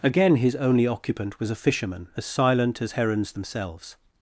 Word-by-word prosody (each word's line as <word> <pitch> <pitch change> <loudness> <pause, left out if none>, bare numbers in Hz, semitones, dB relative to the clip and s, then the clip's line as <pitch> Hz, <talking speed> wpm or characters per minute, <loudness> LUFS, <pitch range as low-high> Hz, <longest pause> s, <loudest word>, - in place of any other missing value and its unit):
Again 165 +4 +5
his 125 +2 +2
only 130 -4 +3
occupant 110 -3 -5
was 110 0 -3
a - - -3
fisherman, 95 -8 -2
as - - -6
silent 125 -3 +2
as 110 -2 -4
Herons 110 -3 -1
themselves. 95 -3 -9
120 Hz, 170 wpm, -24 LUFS, 105-130 Hz, -, Again